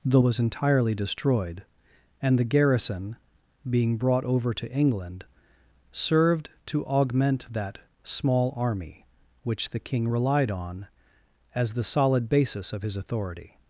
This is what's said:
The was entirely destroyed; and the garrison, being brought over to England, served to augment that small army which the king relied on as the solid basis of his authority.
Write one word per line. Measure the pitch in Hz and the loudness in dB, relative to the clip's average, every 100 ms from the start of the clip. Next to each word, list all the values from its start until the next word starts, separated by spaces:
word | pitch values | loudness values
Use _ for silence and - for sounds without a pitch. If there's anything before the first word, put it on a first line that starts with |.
The | 135 131 | 4 4
was | 123 117 | 4 2
entirely | 117 - 143 139 117 | -2 0 0 2 2
destroyed; | 104 101 - 139 120 87 87 - _ _ _ _ _ | 0 -4 -2 0 0 -2 -10 -16 _ _ _ _ _
and | 135 127 | 0 2
the | |
garrison, | 117 143 143 123 - 92 98 113 _ _ _ _ 131 | 4 4 4 2 0 -4 -8 -12 _ _ _ _ -2
being | 120 117 113 | 0 2 2
brought | 127 127 | 2 2
over | 127 127 120 | 2 -2 -2
to | 110 - | -4 -6
England, | 131 147 104 87 92 - _ _ _ _ _ _ | 0 2 0 -6 -14 -16 _ _ _ _ _ _
served | - - 160 165 165 151 _ - | -6 2 4 4 2 -4 _ -4
to | 147 - | -4 0
augment | 139 135 127 139 131 - | 0 2 2 2 0 -4
that | 113 98 - _ _ | -6 -6 -10 _ _
small | - - 139 127 123 123 | -8 -2 2 2 0 -2
army | 120 101 78 78 _ _ _ _ | -2 -2 -6 -14 _ _ _ _
which | 120 110 - | -6 -4 -4
the | 113 | -6
king | - 127 113 | -4 -2 0
relied | 117 127 147 127 | 0 2 2 0
on | 92 87 92 101 _ _ _ _ _ _ | -2 -6 -10 -14 _ _ _ _ _ _
as | 123 117 | -4 -2
the | 117 | -2
solid | 113 151 135 131 113 | -2 2 2 2 2
basis | 143 135 104 - | 2 2 -2 -4
of | 104 | -4
his | 104 98 | -4 -6
authority. | - 117 95 87 - _ | -4 -4 -4 -10 -18 _